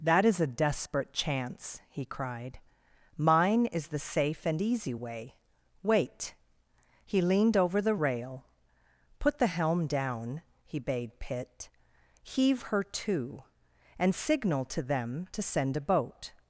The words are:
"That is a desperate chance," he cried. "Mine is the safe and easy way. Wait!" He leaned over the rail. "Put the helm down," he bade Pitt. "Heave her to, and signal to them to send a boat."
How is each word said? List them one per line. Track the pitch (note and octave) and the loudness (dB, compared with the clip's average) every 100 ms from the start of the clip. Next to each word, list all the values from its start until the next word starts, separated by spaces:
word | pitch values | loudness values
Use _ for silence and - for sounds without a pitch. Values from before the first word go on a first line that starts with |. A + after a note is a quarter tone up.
"That | D#3 E3+ | 4 4
is | A3 F#3 | 4 2
a | D3+ | -2
desperate | A#2+ D3+ - - C#3 - | 0 0 0 -4 -4 -4
chance," | - - C3+ B2+ - - - _ | -4 -2 -4 -4 -10 -14 -16 _
he | - | -10
cried. | C3 - C3 A#2+ B2+ - - _ _ _ _ - | -8 -8 -8 -8 -12 -14 -20 _ _ _ _ 0
"Mine | D#3 D#3+ F#3 A3+ A#3 | 4 6 6 4 2
is | E3+ - | -2 -4
the | D3 | -8
safe | - E3 C#3+ D#3+ E3+ | -2 0 0 -2 -4
and | D#3+ | -2
easy | G#3+ A#3 C#3 | -2 -2 -4
way. | A#2 A#2 A#2 A#2+ _ _ _ _ _ | -6 -8 -10 -12 _ _ _ _ _
Wait!" | G3 A3 - _ - - _ _ _ _ _ _ | 2 2 2 _ -14 -14 _ _ _ _ _ _
He | - G3 | 0 2
leaned | F3 F#3+ A3+ G3+ | 4 4 6 4
over | F3+ G3 | 2 2
the | G#3 | 0
rail. | G#3 D3 A#2+ B2+ C3 _ _ _ _ _ _ _ _ | 2 0 -2 -6 -12 _ _ _ _ _ _ _ _
"Put | C#4+ - | 0 2
the | F3+ | 0
helm | E3+ D#3+ F3 D#3 | 2 0 2 0
down," | C#3+ C3+ A#2+ A#2 D3 _ _ | 0 -2 -4 -6 -10 _ _
he | _ D3+ | _ -6
bade | B2 B2+ A#2 _ | -2 -4 -4 _
Pitt. | - B2 - _ - _ _ _ _ _ | -6 -6 -8 _ -20 _ _ _ _ _
"Heave | - - C4 C4 | -6 2 4 2
her | - G#3 | 0 -2
to, | F#3+ - - F3 B2 - - _ _ _ _ - | -2 -6 -2 -2 -2 -10 -18 _ _ _ _ 0
and | F#3 | 0
signal | - - D4+ G#3 C#3 B2+ | 0 0 2 2 0 -2
to | - | -6
them | B2+ C#3 A#2 C#3 F#3 | -2 -2 -2 -6 -8
to | - | -8
send | - D#3 C3+ C#3 | -4 -2 0 -2
a | C#3+ | 0
boat." | F3+ B2 - - - | 0 0 -10 -18 -18